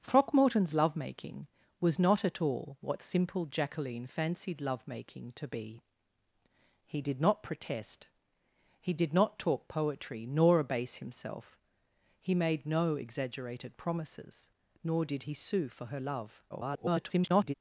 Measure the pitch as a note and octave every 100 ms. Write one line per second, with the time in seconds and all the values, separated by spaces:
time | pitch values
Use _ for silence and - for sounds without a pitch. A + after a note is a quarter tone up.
0 | - C4 C#4 C#4 C4+ A3+ F3 D3+ D#3 D#3
1 | C3 C3 - - C#3+ _ _ _ F3 D3+
2 | F3+ G3+ F3+ - D#3 B2 C3+ C#3 - C#3+
3 | - F3+ F3+ F#3+ D#3 - C#3+ - C3+ A#2+
4 | B2+ - D#3+ F3 - D3 C#3 B2+ - A#2+
5 | - B2+ A#2+ - A#2 A#2+ A2 A2+ _ _
6 | _ _ _ _ _ _ _ _ _ D3
7 | C#3 C3 E3 G#3 - - - A#2+ - -
8 | - _ _ _ _ _ _ _ - D#3+
9 | E3 E3+ G3+ - F3 C3+ _ D#3 D3+ C#3
10 | - A2+ A#2 C#3+ E3 E3+ C3+ B2 B2 -
11 | C3+ - A#2+ A2 - _ _ _ _ _
12 | _ _ - F3+ E3 D#3 D3+ D#3+ E3+ D3
13 | A#2 B2+ C3 C3+ B2 A#2+ B2 - F3 E3
14 | D#3 - - - - _ _ _ E3 E3
15 | D#3+ C#3 D3 D3 - G3 C3+ - A2+ C#3
16 | C3+ C3+ G#2+ - _ G2+ B2 C#3+ - E3
17 | - F3+ F3+ F#3 G3 C#3+